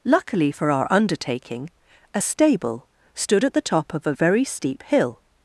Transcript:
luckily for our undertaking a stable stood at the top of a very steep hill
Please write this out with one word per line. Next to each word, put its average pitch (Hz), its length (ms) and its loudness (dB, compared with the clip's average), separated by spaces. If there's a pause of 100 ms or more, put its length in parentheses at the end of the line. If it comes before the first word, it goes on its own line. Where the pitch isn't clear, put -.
luckily 220 480 0
for 147 200 -2
our 135 180 0
undertaking 147 800 -2 (460)
a 202 80 -2
stable 180 680 0 (260)
stood - 280 0
at 269 100 0
the 202 80 0
top - 320 -2
of 156 140 -6
a 151 60 0
very 180 340 2
steep - 380 -6
hill 147 400 0 (220)